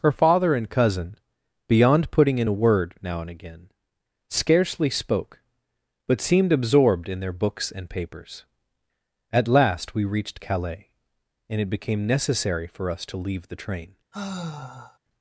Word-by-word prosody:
Her 150 Hz, -, +5 dB
father 165 Hz, +2 st, +4 dB
and 115 Hz, -4 st, -3 dB
cousin, 105 Hz, -6 st, 0 dB, 0.5 s
beyond 125 Hz, +8 st, +5 dB
putting 140 Hz, -5 st, +4 dB
in 115 Hz, -2 st, 0 dB
a 105 Hz, -, +1 dB
word 100 Hz, -4 st, +2 dB
now 90 Hz, -2 st, -6 dB
and 85 Hz, 0 st, -9 dB
again, 85 Hz, +1 st, -17 dB, 0.6 s
scarcely 165 Hz, -2 st, +2 dB
spoke, -, -, -3 dB, 0.7 s
but 130 Hz, -, +1 dB
seemed 185 Hz, -1 st, +3 dB
absorbed 125 Hz, -, +4 dB
in 95 Hz, -1 st, -6 dB
their 95 Hz, -1 st, -6 dB
books 100 Hz, +3 st, -3 dB
and 90 Hz, -2 st, -12 dB
papers. 85 Hz, -3 st, -10 dB, 0.9 s
At 120 Hz, 0 st, +2 dB
last 125 Hz, -8 st, +3 dB
we 105 Hz, -2 st, 0 dB
reached 105 Hz, -1 st, -5 dB
Calais, 90 Hz, 0 st, -6 dB, 0.6 s
and 110 Hz, -1 st, -4 dB
it 105 Hz, -3 st, -2 dB
became 105 Hz, +1 st, -4 dB
necessary 110 Hz, -, 0 dB
for 90 Hz, +1 st, -7 dB
us 85 Hz, 0 st, -6 dB
to -, -, -10 dB
leave 95 Hz, -1 st, -7 dB
the -, -, -12 dB
train. 95 Hz, -2 st, -10 dB
105 Hz, 145 wpm, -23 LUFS, 90-130 Hz, 0.9 s, Her